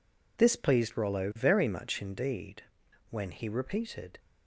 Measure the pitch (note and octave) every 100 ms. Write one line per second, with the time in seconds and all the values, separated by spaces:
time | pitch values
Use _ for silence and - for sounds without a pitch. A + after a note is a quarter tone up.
0 | _ _ _ - A#3 - - B2 A2+ -
1 | G#2 G2 F#2+ A2+ C3+ G#3 C3+ F2 - -
2 | G2 G2 C3+ G#2+ F2+ F#2+ - _ _ _
3 | _ A2+ F#2+ - A2 A2+ C3 G#3 A3+ -
4 | F#2 - _ _